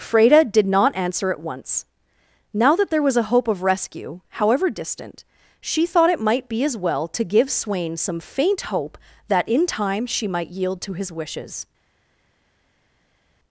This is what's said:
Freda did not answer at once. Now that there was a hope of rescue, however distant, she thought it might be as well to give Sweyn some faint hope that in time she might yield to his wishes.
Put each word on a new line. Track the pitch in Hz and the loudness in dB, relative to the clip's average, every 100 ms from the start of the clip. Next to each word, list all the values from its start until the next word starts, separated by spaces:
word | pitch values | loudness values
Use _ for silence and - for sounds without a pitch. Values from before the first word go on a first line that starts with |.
Freda | - 226 226 302 262 | 2 6 8 8 6
did | 214 | 2
not | 196 190 240 | 4 4 2
answer | 190 180 - 190 | 2 -4 -2 -4
at | 170 | -4
once. | 160 131 - - - _ _ _ _ _ _ | -6 -10 -8 -10 -10 _ _ _ _ _ _
Now | 208 247 | 2 2
that | 339 403 | 2 0
there | 311 | 2
was | 285 | 2
a | 233 | 2
hope | 202 240 240 | 2 2 2
of | 190 | 0
rescue, | 185 185 - 151 113 175 _ | 0 0 -4 -10 -12 -14 _
however | - 214 269 359 | -2 2 2 0
distant, | 208 160 - 117 - _ _ _ _ | -2 -8 -10 -14 -18 _ _ _ _
she | - - | -4 -2
thought | 339 349 330 | 2 4 2
it | 359 | 2
might | 220 247 - | 0 -2 -2
be | 226 | -4
as | 285 | -2
well | 220 175 139 160 | -2 -2 -2 -4
to | - | -4
give | 185 208 269 | 2 2 2
Sweyn | - 220 190 165 165 | -2 -4 -4 -4 -4
some | - 170 | -4 -6
faint | - - 349 392 | -6 -2 0 0
hope | - 185 143 - - _ _ | -2 -4 -4 -12 -20 _ _
that | 190 - | 0 2
in | 247 | 0
time | 349 - 202 202 | 0 -2 -2 -2
she | 247 - 202 | -4 -4 -4
might | 175 170 | -4 -6
yield | 180 185 185 | -4 -4 -4
to | - | -8
his | 175 196 | -8 -8
wishes. | 160 151 151 - - - _ _ _ _ _ _ _ _ _ _ _ _ _ _ _ _ _ _ | -8 -8 -10 -10 -12 -14 _ _ _ _ _ _ _ _ _ _ _ _ _ _ _ _ _ _